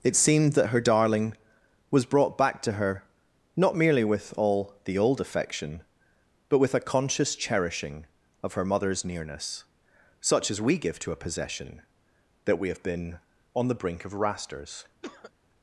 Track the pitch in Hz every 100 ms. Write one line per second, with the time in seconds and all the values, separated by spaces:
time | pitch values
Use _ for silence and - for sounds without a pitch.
0 | 135 - - 151 151 143 101 120 117 110
1 | 110 110 110 - _ _ _ _ _ 143
2 | 120 143 135 - 135 - - 101 98 95
3 | _ _ _ _ _ - 180 - 160 139
4 | 107 104 - - 104 101 98 - - 95
5 | 110 131 - 87 - - 76 80 - _
6 | _ _ _ _ _ 139 135 127 - 131
7 | 135 - 143 - - 110 85 - 76 76
8 | 78 _ _ _ 98 - 92 98 98 95
9 | 92 87 78 73 - - - _ _ _
10 | _ _ - 143 - 104 110 175 85 -
11 | - 82 87 85 76 - 67 - _ _
12 | _ _ _ _ - 87 92 85 95 87
13 | 85 85 _ _ _ 123 123 113 92 85
14 | 95 101 104 101 - 69 73 - - _
15 | 311 - 311 _ _ _